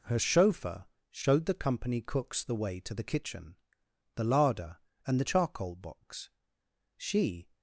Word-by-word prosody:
Her 120 Hz, -1 st, 0 dB
chauffeur 180 Hz, -, +3 dB, 0.2 s
showed 140 Hz, +4 st, +3 dB
the 190 Hz, -, +2 dB
company 125 Hz, -5 st, -2 dB
cooks 130 Hz, +3 st, -2 dB
the 120 Hz, -, -3 dB
way 100 Hz, -4 st, -4 dB
to -, -, -8 dB
the -, -, -6 dB
kitchen, -, -, -6 dB, 0.6 s
the 115 Hz, -, -2 dB
larder, 115 Hz, -, +2 dB, 0.3 s
and 130 Hz, -1 st, +2 dB
the 135 Hz, -, +1 dB
charcoal 135 Hz, -, 0 dB
box. 90 Hz, -, -13 dB, 0.7 s
She 100 Hz, -, -1 dB
125 Hz, 140 wpm, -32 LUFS, 105-150 Hz, 0.7 s, chauffeur